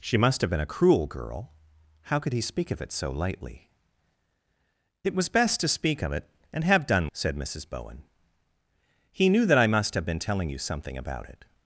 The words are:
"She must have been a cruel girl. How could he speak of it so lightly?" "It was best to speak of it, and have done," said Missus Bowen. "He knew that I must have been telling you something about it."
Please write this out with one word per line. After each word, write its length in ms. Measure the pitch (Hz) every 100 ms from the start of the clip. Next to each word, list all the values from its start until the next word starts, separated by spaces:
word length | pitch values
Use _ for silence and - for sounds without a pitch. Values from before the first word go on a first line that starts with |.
"She 160 | - 110
must 240 | 123 -
have 80 | 90
been 160 | 82
a 100 | 76
cruel 300 | - 180 123
girl. 460 | 73 - 57 60 123 _ _ _ _ _
How 140 | - 147
could 140 | 147
he 80 | 120
speak 300 | - - 175
of 100 | 82
it 100 | -
so 200 | - 71
lightly?" 580 | 67 92 - 64 60 _ _ _ _ _ _ _ _ _ _ _ _ _ _
"It 100 | 190
was 160 | 185 180
best 300 | 226 233 -
to 80 | 160
speak 340 | - 160 147
of 100 | 80
it, 160 | 73 - _ _
and 120 | 156
have 240 | 165 196 139
done," 200 | 98 78
said 240 | - 90
Missus 300 | 71 71 -
Bowen. 400 | - 65 57 62 - _ _ _ _ _ _ _ _ _ _
"He 200 | - 185
knew 160 | 208 220
that 100 | 139
I 80 |
must 300 | 110 107 101
have 100 | 98
been 140 | 85 82
telling 320 | - 98 82
you 80 | 69
something 360 | - 80 65
about 320 | 65 69 64 -
it." 160 | - - _